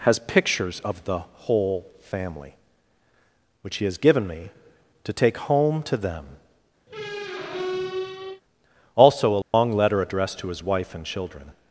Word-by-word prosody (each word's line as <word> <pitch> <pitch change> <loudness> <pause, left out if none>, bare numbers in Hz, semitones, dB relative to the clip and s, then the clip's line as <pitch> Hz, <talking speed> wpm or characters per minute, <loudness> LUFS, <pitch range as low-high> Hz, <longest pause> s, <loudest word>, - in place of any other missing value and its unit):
Has 115 -1 +4
pictures 115 - +1
of - - -6
the - - -2
whole 95 -4 -2 0.2
family, 85 -8 -9 1.1
which 100 +1 -7
he 105 - -3
has 95 -3 -2
given 150 - +5
me 85 +2 -11 0.5
to - - -6
take 115 -1 +3
home 150 +1 +2
to 145 -3 -2
them, 90 -8 -6 2.7
also 140 -6 +8
a - - +1
long 115 +4 +2
letter 105 -1 +3
addressed 95 0 -2
to 95 - -7
his 85 -2 -8
wife 95 0 -2
and 80 -2 -12
children. 80 -6 -8
95 Hz, 135 wpm, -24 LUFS, 90-115 Hz, 2.7 s, also